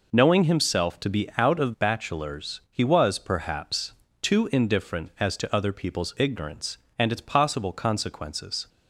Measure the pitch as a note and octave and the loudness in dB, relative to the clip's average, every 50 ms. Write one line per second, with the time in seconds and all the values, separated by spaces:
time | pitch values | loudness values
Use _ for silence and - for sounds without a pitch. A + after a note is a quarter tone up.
0 | _ _ - A#2 B2+ D#3+ F3 F#3+ F3+ D3+ F3 D#3 - - - F#2+ E2+ F2 - - | _ _ 4 6 6 8 8 6 6 4 4 2 2 2 2 2 0 0 -2 -4
1 | - G#2 G2+ G#2 G2+ - - - A2+ C3+ E3+ E3 C#3+ B2 A2+ _ G#2 G#2 A2+ A2 | -4 -2 0 0 -2 -2 0 2 2 2 2 2 0 -2 0 _ 0 0 0 -2
2 | - - E2+ D#2+ D2+ D2 C#2+ D2+ - - - - _ _ _ - B2 B2+ E3 F3 | -6 -8 -8 -6 -6 -8 -8 -10 -12 -14 -14 -16 _ _ _ -2 2 4 4 4
3 | C3+ G#2+ F#2 - - - F#2+ E2+ - - D2+ D2 - _ - - - - - _ | 4 2 0 -4 -4 -2 -4 -2 -2 -6 -6 -8 -8 _ -8 -8 -8 -8 -14 _
4 | _ _ _ _ - - G3+ G#3 A3+ - - C3 A#2+ G#2 G#2+ G2 - - - E2+ | _ _ _ _ -2 2 2 2 2 2 2 2 2 2 0 -2 -2 -4 -8 -8
5 | D#2+ - _ - G#2+ F#2+ - - - - - G#2 G2 G2+ G2 - - F#2 - F2 | -8 -10 _ -4 -4 -4 -2 -4 -4 -2 -2 0 0 -2 -4 -4 -6 -6 -4 -4
6 | F2 - - - C3+ C#3 B2 F#2 D#2 D2+ D2+ - - - - _ _ _ _ - | -6 -6 -2 -2 -2 -2 0 -6 -8 -10 -10 -10 -10 -10 -10 _ _ _ _ -2
7 | A#2 A2+ A#2 - - - - D3 D3 D3 - C3+ G2 F#2 - - - A#2 G#2+ G#2 | -2 -2 -2 -4 -8 0 2 2 2 2 0 -4 -4 -4 -6 -2 0 0 0 0
8 | - F2 - - D#2+ D2+ D#2 - - F2+ - - - _ _ _ _ | -4 -6 -8 -8 -12 -10 -10 -12 -10 -8 -8 -8 -10 _ _ _ _